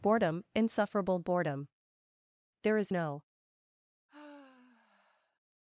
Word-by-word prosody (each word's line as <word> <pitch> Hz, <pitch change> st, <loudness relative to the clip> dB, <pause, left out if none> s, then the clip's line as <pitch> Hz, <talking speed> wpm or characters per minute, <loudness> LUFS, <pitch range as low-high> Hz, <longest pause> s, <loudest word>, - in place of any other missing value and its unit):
Boredom, 190 Hz, -5 st, +3 dB
insufferable 205 Hz, -4 st, +2 dB
boredom. 160 Hz, -5 st, -1 dB, 0.9 s
There 215 Hz, 0 st, +4 dB
is 200 Hz, -3 st, 0 dB
no 155 Hz, -6 st, -2 dB
185 Hz, 65 wpm, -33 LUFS, 165-210 Hz, 0.9 s, There